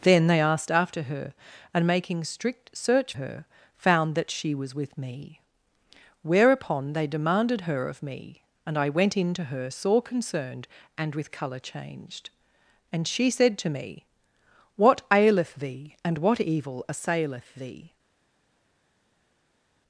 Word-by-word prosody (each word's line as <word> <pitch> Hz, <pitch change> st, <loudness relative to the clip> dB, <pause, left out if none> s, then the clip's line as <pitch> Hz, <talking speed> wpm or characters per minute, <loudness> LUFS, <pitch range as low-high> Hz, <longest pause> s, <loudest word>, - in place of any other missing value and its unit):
Then 180 Hz, -3 st, +7 dB
they 170 Hz, -2 st, +5 dB
asked 155 Hz, +1 st, +1 dB
after 170 Hz, 0 st, +1 dB
her 140 Hz, 0 st, -8 dB, 0.4 s
and 175 Hz, -1 st, +2 dB
making 175 Hz, -1 st, 0 dB
strict 240 Hz, -, -6 dB
search 260 Hz, +2 st, +1 dB
her, 135 Hz, +3 st, -10 dB, 0.3 s
found 160 Hz, -4 st, +3 dB
that 165 Hz, -, -2 dB
she 155 Hz, -2 st, -3 dB
was 135 Hz, -2 st, -7 dB
with 140 Hz, -2 st, -8 dB
me; 140 Hz, +5 st, -12 dB, 0.8 s
whereupon 175 Hz, -, +4 dB
they 160 Hz, -1 st, -1 dB
demanded 175 Hz, -, 0 dB
her 145 Hz, -7 st, -3 dB
of -, -, -12 dB
me 145 Hz, +2 st, -12 dB, 0.2 s
and 155 Hz, -2 st, -5 dB
I 145 Hz, 0 st, +1 dB
went 190 Hz, +7 st, +2 dB
in 175 Hz, -2 st, +1 dB
to 175 Hz, -1 st, -5 dB
her 130 Hz, -2 st, -7 dB
sore 200 Hz, -, +2 dB
concerned 170 Hz, -, -6 dB, 0.3 s
and 155 Hz, -2 st, -4 dB
with 155 Hz, -2 st, -7 dB
colour 130 Hz, -4 st, -7 dB
changed; 70 Hz, -, -13 dB, 0.6 s
and 165 Hz, -1 st, -2 dB
she 245 Hz, +10 st, +2 dB
said 245 Hz, -4 st, +3 dB
to 175 Hz, -, -2 dB
me, 140 Hz, -4 st, -9 dB, 0.7 s
'What 250 Hz, +6 st, +7 dB
aileth 200 Hz, -5 st, +5 dB
thee 140 Hz, +1 st, -11 dB
and 170 Hz, -2 st, -1 dB
what 210 Hz, +10 st, +2 dB
evil 145 Hz, -, -3 dB
assaileth 155 Hz, -3 st, -4 dB
thee?' 135 Hz, +5 st, -15 dB
160 Hz, 140 wpm, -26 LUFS, 140-185 Hz, 0.8 s, Then